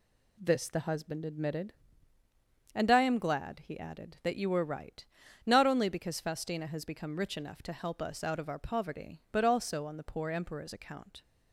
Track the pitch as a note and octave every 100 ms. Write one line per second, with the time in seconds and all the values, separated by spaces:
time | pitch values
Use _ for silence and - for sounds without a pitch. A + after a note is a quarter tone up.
0 | _ _ _ - F3 D#3 - D#3+ D#3+ D#3
1 | D#3+ D3+ D#3+ D3+ D3+ D#3 G#3 _ - _
2 | _ _ _ _ _ _ _ G#3+ A3 B3
3 | C4 A#3+ E3 C#3+ - E3+ - D#3 D#3+ D#3+
4 | E3+ - E3+ - G3 F3+ D#3 D3 - -
5 | - _ - - - B3 C4+ C4 G3+ E3+
6 | F3+ D#3 E3 D#3+ - E3+ D#3 D#3 - D#3
7 | D#3 D3+ G3 - D3 D#3 - D#3 F3 E3
8 | D#3+ D3+ D#3+ D#3+ D3+ D3 - A3+ F3+ C#3+
9 | - E3 _ G#3+ A3+ A#3+ - D#3 D3 D3+
10 | - D#3+ D#3 E3 E3+ D3+ D#3+ - - D3
11 | - - _ _ _